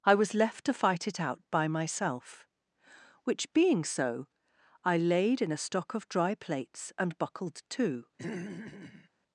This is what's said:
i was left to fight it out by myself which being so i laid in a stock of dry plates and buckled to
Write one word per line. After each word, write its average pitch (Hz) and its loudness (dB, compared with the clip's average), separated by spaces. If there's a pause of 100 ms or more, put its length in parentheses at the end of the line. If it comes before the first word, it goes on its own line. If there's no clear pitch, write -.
i 202 8
was 202 2
left 220 0
to 269 2
fight 185 2
it 185 -6
out 160 -4 (120)
by 156 2
myself 156 -4 (760)
which - -2
being 311 6
so 127 -2 (580)
i 175 2
laid 180 2
in 160 0
a 151 -2
stock - -4
of 220 -8
dry 180 0
plates - -8
and 175 -2
buckled - -6
to 143 -2 (1300)